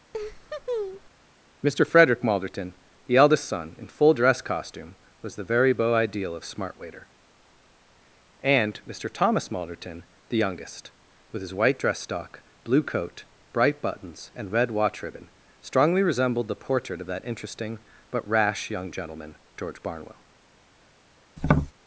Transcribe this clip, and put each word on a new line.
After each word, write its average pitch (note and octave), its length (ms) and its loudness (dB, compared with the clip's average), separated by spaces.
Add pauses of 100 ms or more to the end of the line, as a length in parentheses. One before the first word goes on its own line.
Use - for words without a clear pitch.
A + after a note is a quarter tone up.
(1600)
Mister C#3+ 220 2
Frederick D#3 380 6
Malderton, F#2+ 500 -2 (340)
the B2 100 4
eldest D3 280 8
son, E2 340 -6
in - 100 -14
full D3+ 260 4
dress B2 260 4
costume, E2 540 -8 (280)
was G#2+ 120 -10
the G2+ 100 -8
very B2 280 4
beau A#2 200 2
ideal G#2 420 -2
of E2 100 -10
smart - 340 -8
waiter; F2 300 -14 (1300)
and B2 480 2
Mister - 220 -8
Thomas G3 400 0
Malderton, E2+ 560 -8 (240)
the A#2 80 0
youngest, - 560 -2 (400)
with G2 100 -6
his F#2+ 120 -10
white A#2+ 240 4
dress A2 200 0
stock, - 440 -8 (200)
blue C#3+ 220 2
coat, - 400 -6 (280)
bright C3+ 280 2
buttons, F2+ 560 -8
and G2 160 -8
red A#2 180 2
watch G#2 320 0
ribbon, - 280 -12 (300)
strongly E3+ 440 2
resembled B2 420 0
the G#2 160 -6
portrait A#2+ 380 -2
of F2 80 -8
that F#2 160 -6
interesting, A2+ 560 -8 (320)
but A2+ 160 -4
rash G#2 420 2
young F#2 220 -6
gentleman, D#2+ 440 -10 (200)
George E2 260 -8
Barnwell. E2 400 -10 (1600)